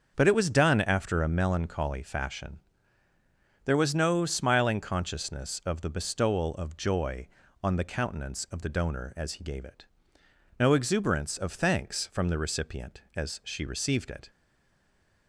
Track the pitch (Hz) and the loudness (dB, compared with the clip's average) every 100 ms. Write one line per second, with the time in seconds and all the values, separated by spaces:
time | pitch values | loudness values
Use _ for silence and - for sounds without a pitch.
0 | _ - 147 214 185 135 160 117 - 95 | _ 4 4 6 4 4 6 4 4 2
1 | - 85 80 85 92 87 85 - 76 67 | 2 0 2 2 2 2 -2 -2 -4 -4
2 | 67 71 67 - - 71 _ _ _ _ | -6 -4 -4 -8 -12 -16 _ _ _ _
3 | _ _ _ _ _ _ - 139 156 151 | _ _ _ _ _ _ 2 4 4 4
4 | 165 175 170 - 127 123 120 107 - 92 | 4 4 0 0 4 4 4 2 0 -2
5 | 90 78 - 71 65 - 90 82 82 80 | -2 -6 -8 -8 -8 -6 -4 -2 -4 -4
6 | - - 113 98 80 - 80 - 98 92 | -6 0 2 2 0 -4 -8 -4 0 0
7 | 69 64 64 _ _ _ 98 90 87 - | 0 -6 -12 _ _ _ 0 0 -2 -4
8 | 123 80 67 69 - 90 82 85 85 65 | -4 -4 -8 -8 -8 -8 -4 0 0 -2
9 | 64 82 76 - 82 67 65 - - _ | -8 -8 -8 -8 -8 -8 -10 -18 -20 _
10 | _ _ _ _ _ - 127 147 123 208 | _ _ _ _ _ 2 4 4 2 0
11 | 196 80 78 - 92 - 175 127 - - | 2 0 -2 -4 -6 -2 0 0 -2 -8
12 | - - 87 78 78 - 78 67 62 - | -6 -2 0 0 -2 -4 -6 -8 -12 -16
13 | _ - 76 - - - 73 65 - 131 | _ -6 -6 -8 -12 -8 -6 -4 -2 -2
14 | - - - _ _ _ _ _ _ _ | -2 -14 -16 _ _ _ _ _ _ _
15 | _ _ | _ _